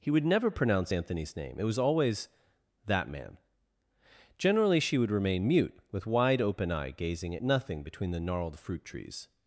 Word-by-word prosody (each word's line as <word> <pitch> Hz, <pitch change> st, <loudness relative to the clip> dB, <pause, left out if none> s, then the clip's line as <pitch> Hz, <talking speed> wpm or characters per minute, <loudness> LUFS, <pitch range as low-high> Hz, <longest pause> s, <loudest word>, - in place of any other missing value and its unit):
He 145 Hz, -, -2 dB
would 155 Hz, 0 st, +4 dB
never 215 Hz, +7 st, +4 dB
pronounce 105 Hz, -, +1 dB
Anthony's 85 Hz, -4 st, -4 dB
name. -, -, -9 dB
It -, -, -2 dB
was 110 Hz, +2 st, -1 dB
always 130 Hz, -5 st, +2 dB, 0.6 s
"that -, -, 0 dB
man." 70 Hz, -3 st, -12 dB, 1.0 s
Generally 195 Hz, -3 st, +5 dB
she 145 Hz, -1 st, +2 dB
would 115 Hz, -4 st, +2 dB
remain 95 Hz, -1 st, +1 dB
mute 170 Hz, +7 st, +3 dB
with 100 Hz, 0 st, -6 dB
wide 125 Hz, +3 st, +4 dB
open 100 Hz, -5 st, -1 dB
eye 70 Hz, -5 st, -4 dB
gazing 85 Hz, +2 st, -5 dB
at -, -, -8 dB
nothing 130 Hz, -, 0 dB
between 90 Hz, +5 st, -6 dB
the 85 Hz, -, -4 dB
gnarled 85 Hz, -2 st, -4 dB
fruit 80 Hz, -, -8 dB
trees. -, -, -11 dB
100 Hz, 175 wpm, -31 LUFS, 85-135 Hz, 1.0 s, Generally